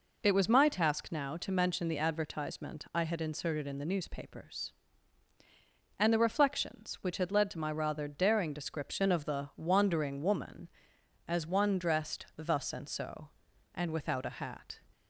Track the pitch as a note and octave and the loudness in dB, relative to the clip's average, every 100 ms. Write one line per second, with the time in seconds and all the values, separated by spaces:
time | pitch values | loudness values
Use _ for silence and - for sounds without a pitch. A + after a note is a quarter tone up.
0 | _ _ G#3 F#3+ F#3 A#3+ D4 - D#3+ D3 | _ _ 2 4 6 6 6 4 2 0
1 | - D#3+ C#3 D#3+ - F#3 F3+ - E3+ C#3+ | -4 -4 -4 -4 -2 2 2 0 -2 0
2 | D#3 D#3 D#3 - D3 - C#3+ D3 - E3+ | 0 0 -4 -4 -6 -6 -8 -10 -6 -4
3 | E3 D#3+ D#3+ D3+ E3+ D3+ C#3 C#3 D3 G3 | -2 -2 -2 -2 -2 -2 -2 -4 -2 -2
4 | - - - - D3+ - - _ _ _ | -2 -6 -8 -12 -12 -10 -12 _ _ _
5 | _ _ _ _ - _ _ _ _ - | _ _ _ _ -20 _ _ _ _ 0
6 | A3 A3+ A3+ - C#4 - - - - - | 4 6 4 4 4 4 -6 -8 -14 -6
7 | - - F3+ G3+ G3+ E3 D#3 D3+ D#3 D#3 | -4 -2 2 2 2 0 -4 0 -2 -2
8 | D3 C#3+ F#3+ A3 E3 C#3+ - - C#3 - | -4 2 4 4 0 -4 -6 -6 -6 0
9 | G3 F3 D3 C#3 C#3+ - D#3+ F#3+ G3+ E3 | 2 2 2 -2 -4 -6 2 4 4 2
10 | C#3+ C#3 D#3+ G3 - - E3 - _ _ | 0 0 0 0 -2 -12 -16 -18 _ _
11 | _ _ - F3 D#3+ F#3 G#3 F#3 F3 D#3 | _ _ -4 -4 0 0 2 2 2 0
12 | D#3 - - - D#3 D3 - C3 C#3+ - | -2 -10 -10 -8 0 0 0 -8 -8 -6
13 | C3 - D3 _ _ _ _ - E3+ D#3 | -6 -8 -14 _ _ _ _ -4 -2 -2
14 | D3+ C3 B2 - C3+ - - - _ _ | -2 -2 -4 -6 -8 -8 -14 -18 _ _